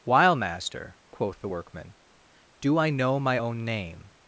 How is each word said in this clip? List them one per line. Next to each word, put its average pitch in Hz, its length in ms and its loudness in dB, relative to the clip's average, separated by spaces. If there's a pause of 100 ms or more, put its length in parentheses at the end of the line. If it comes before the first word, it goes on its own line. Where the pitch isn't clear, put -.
"While, 156 320 6
master," 92 600 -6 (140)
quoth 98 300 -4
the 104 80 -6
workman, 87 480 -8 (640)
"do 143 160 2
I 156 140 2
know 135 280 0
my 131 200 0
own 117 280 -4
name?" 90 460 -6 (180)